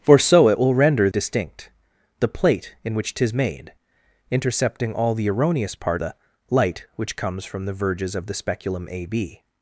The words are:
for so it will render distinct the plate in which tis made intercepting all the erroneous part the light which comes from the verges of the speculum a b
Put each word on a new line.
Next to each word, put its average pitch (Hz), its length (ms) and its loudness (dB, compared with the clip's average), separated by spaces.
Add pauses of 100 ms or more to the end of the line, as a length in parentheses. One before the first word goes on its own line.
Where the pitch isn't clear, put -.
for 147 160 8
so 156 320 6
it 101 80 4
will 127 180 2
render 131 360 4
distinct - 580 -6 (480)
the 117 100 0
plate 117 460 -2 (100)
in 110 120 -6
which - 180 -6
tis 113 180 -2
made 113 420 -6 (580)
intercepting 123 600 -2
all 117 220 0
the 107 160 0
erroneous 123 460 -2
part 85 260 -4
the 82 140 -6 (380)
light 113 340 0 (120)
which 110 180 -6
comes 92 300 -6
from 95 200 -8
the 98 80 -6
verges 95 400 -4
of 95 140 -6
the 98 80 -8
speculum 90 560 -6
a 90 140 -8
b 98 400 -6 (180)